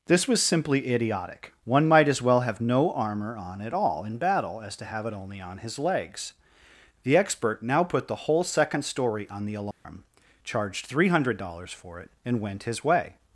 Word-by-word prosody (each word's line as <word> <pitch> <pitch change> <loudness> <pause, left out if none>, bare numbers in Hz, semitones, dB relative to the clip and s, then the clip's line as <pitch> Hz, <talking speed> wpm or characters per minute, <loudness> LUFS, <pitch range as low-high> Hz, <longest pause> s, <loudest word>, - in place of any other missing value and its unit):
This 175 +2 +5
was 230 -5 +4
simply 145 -10 +2
idiotic; 115 -2 -3
one 140 +6 +4
might 155 -1 +8
as 135 -3 +1
well 125 0 +6
have 110 -4 -3
no 125 +8 +2
armor 105 +1 -4
on 95 0 -11
at 115 +2 -9
all - - 0
in 110 +2 -8
battle 120 - -1
as 100 0 -10
to 110 - -12
have 110 +1 -7
it 115 - -5
only 100 0 -12
on 90 +1 -13
his 115 -1 -9
legs. - - -3 0.7
The - - +4
expert 110 - +2
now 140 +9 +2
put 175 -2 -2
the - - -7
whole 160 +3 +3
second 155 -4 +1
story 110 -8 -3
on 100 0 -8
the 105 - -6
alarm, 105 0 -11 0.4
charged 100 -2 -4
three 165 +9 +3
hundred 140 - +2
dollars 90 -2 -11
for 85 -1 -14
it, 95 - -17 0.2
and 120 -2 -1
went 100 -1 -8
his 115 -2 -5
way. - - +2
115 Hz, 200 wpm, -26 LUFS, 105-145 Hz, 0.7 s, might